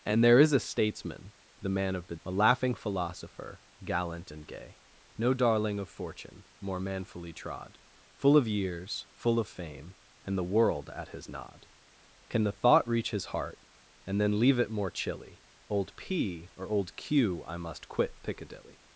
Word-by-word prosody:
And 110 +2 +4
there 120 +1 +10
is 150 +1 +9
a 135 - +6
Statesman, 105 -3 -3 0.3
the 95 - -3
Man 95 -1 0
of 90 -1 -7
the 85 - -7
A 95 - -6
laughing 125 +6 +4
philosopher, 90 -4 -6 0.2
gallant 85 -1 -3
and 75 0 -13
gay; - - -13 0.4
No 125 +3 +3
darling 110 -5 +2
of 95 -4 -7
Fortune - - -11
more 95 -2 -5
manfully 95 -3 -7
trod, - - -10 0.4
Full 140 +2 +5
of 135 -7 +6
years, 95 -2 -3
full 115 0 +1
of 110 - 0
fame, 85 - -12 0.3
and 95 -1 -2
the 90 0 -3
world 105 -9 +2
at - - -8
his - - -12
nod, - - -12 0.6
Can 110 -2 +2
the 100 - 0
thought 120 +3 +6
reach 115 0 0
his 105 -4 -3
heart, - - -5 0.5
and 100 +1 -1
then 105 0 +2
leave 130 +3 +6
it 120 - +2
more 100 -4 -2
chilly, - - -6 0.3
"Old 100 -2 -2
P 90 - -3
or 95 0 -8
Old 100 -4 -2
Q 115 - +1
I 85 +1 -7
must 85 -4 -9
quit - - -2
Piccadilly?" - - -10
100 Hz, 175 wpm, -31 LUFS, 90-115 Hz, 0.6 s, there